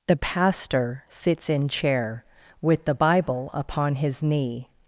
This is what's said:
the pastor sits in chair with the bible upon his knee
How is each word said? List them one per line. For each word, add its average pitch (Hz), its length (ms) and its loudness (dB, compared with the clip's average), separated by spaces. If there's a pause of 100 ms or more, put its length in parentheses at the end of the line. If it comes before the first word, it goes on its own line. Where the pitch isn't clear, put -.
the 175 80 4
pastor 135 920 0
sits - 400 -2
in 143 180 2
chair 123 580 -2 (340)
with 160 260 2
the 147 100 0
bible 151 600 2
upon 147 440 -2
his 139 260 -2
knee 135 460 -2 (180)